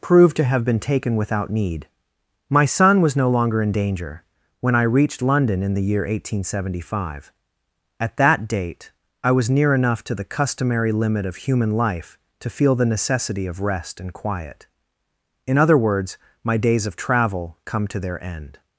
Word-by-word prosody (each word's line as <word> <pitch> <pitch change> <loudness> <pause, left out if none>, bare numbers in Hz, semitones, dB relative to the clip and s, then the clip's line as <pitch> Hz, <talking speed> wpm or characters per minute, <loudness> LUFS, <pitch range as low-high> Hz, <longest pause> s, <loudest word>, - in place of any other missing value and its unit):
proved 175 -3 +7
to 155 - +2
have 130 -3 +1
been 120 -3 +1
taken 130 -1 -1
without 105 -1 -2
need. 95 -7 -4 0.6
My 145 +1 +5
son 190 +7 +5
was 155 -4 +2
no 130 -2 +2
longer 120 -2 +1
in 105 -1 0
danger, 90 -6 -4 0.4
when 125 0 +1
I 120 - +5
reached 135 +4 +2
London 130 -8 +2
in 100 0 -2
the 100 0 -2
year 100 0 -1
eighteen 105 -1 -4
seventy 95 0 -6
five. 80 -8 -7 0.7
At 115 0 -4
that 140 -5 +4
date 95 -7 -6 0.3
I 125 - +3
was 130 -2 +2
near 140 +1 +4
enough 120 -5 +1
to - - -5
the 100 - -7
customary 120 -4 -1
limit 110 -2 -1
of 90 -1 -7
human 125 -5 -1
life 110 -6 -3 0.2
to - - -7
feel 140 -2 +2
the 125 -2 +1
necessity 105 -2 -2
of 90 +1 -8
rest 95 -4 -5
and 90 -1 -10
quiet. 85 -10 -8 0.8
In 130 +2 +1
other 155 +1 +7
words, 100 -7 0 0.3
my 115 -1 0
days 115 -1 +1
of 105 - -7
travel 95 -10 -1
come 110 -2 -3
to 100 - -7
their 90 -2 -7
end. 75 -6 -12
110 Hz, 180 wpm, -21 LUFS, 95-130 Hz, 0.8 s, proved